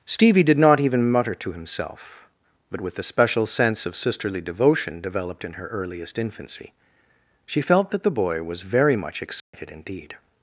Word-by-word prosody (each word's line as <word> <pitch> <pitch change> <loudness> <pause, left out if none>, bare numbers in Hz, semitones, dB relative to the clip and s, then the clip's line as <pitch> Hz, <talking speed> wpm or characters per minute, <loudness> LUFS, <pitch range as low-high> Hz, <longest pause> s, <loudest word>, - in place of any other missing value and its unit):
Stevie 225 -5 +5
did 155 -3 +4
not 150 -1 +7
even 125 -4 +1
mutter 120 -2 +1
to - - -8
himself, 80 -2 -8 0.4
but - - -9
with - - -8
the - - -7
special 115 -2 +2
sense 115 -1 +1
of 85 0 -7
sisterly 105 -6 -2
devotion 85 - 0
developed 90 -1 -7
in 85 - -11
her 90 +2 -11
earliest 90 -1 -9
infancy, 115 -2 -8 0.7
she 150 - -2
felt 180 +7 +2
that 200 -2 -4
the 210 - +2
boy 80 - -2
was 85 +1 -9
very 130 +9 +2
much 100 - -6
excited - - -5
indeed. 80 +5 -14
110 Hz, 175 wpm, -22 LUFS, 90-140 Hz, 0.7 s, not